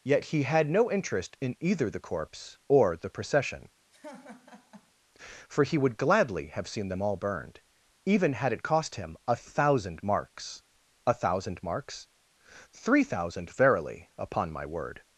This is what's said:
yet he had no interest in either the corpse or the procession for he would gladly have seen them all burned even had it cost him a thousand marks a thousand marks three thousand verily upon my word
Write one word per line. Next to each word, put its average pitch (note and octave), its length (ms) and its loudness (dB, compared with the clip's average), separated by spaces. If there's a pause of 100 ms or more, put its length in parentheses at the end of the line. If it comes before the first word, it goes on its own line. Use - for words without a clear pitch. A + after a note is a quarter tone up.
yet C3+ 220 2
he D#3 180 0
had D#3 240 2
no G3+ 240 2
interest A#2 500 -4
in B2+ 180 -4
either D#3+ 320 0
the F2+ 80 -8
corpse - 580 -8 (100)
or G#2 300 6
the F#2+ 120 -8
procession A2+ 600 -4 (1500)
for - 480 -2
he E3 120 -2
would C3+ 200 2
gladly C3+ 500 2
have F2+ 220 -8
seen G2+ 180 -6
them F#2 140 -4
all G2+ 160 -2
burned F#2 420 -6 (460)
even F#3 260 4
had A#2+ 220 0
it G#2+ 100 -6
cost D#3 320 0
him E2 220 -10 (100)
a A#2+ 80 4
thousand A#2 640 0
marks - 640 -4 (420)
a B2 80 4
thousand F#2+ 480 -2
marks F#2+ 460 -8 (640)
three C4+ 320 2
thousand F2 480 -4
verily F2 680 2
upon F#2+ 360 -4
my C#2+ 120 -8
word D2 380 -8 (140)